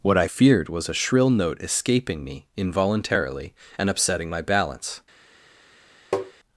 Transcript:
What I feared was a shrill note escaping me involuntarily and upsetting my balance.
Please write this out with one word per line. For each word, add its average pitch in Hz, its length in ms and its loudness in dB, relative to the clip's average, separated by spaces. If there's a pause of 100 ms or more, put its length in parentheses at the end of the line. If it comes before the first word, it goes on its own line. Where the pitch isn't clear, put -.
What 98 160 4
I 87 100 4
feared 107 460 4
was 85 220 -6
a - 120 -4
shrill 127 280 2
note 92 320 2
escaping 90 600 -2
me 69 220 -12 (100)
involuntarily 92 1000 -2 (240)
and 98 100 0
upsetting 85 400 -2
my 85 120 -6
balance. 82 600 -4 (1600)